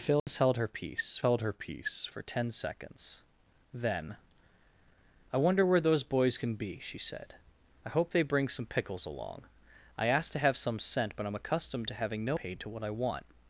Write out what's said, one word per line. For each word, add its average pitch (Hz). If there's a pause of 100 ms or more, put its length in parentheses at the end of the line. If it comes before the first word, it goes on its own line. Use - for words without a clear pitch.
Phyllis -
held 131
her 117
peace -
held 120
her 107
peace -
for -
ten 120
seconds; - (500)
then, 104 (1120)
"I 127
wonder 185
where 180
those 156
boys 127
can 120
be," 98
she -
said. - (500)
"I -
hope 170
they 170
bring 139
some -
pickles 101
along. 55 (540)
I 110
asked 143
to 147
have 135
some 113
sent, 110
but 104
I'm 104
accustomed 120
to 110
having 110
no 139
paid 170
to 107
what 110
I 107
want." 110 (220)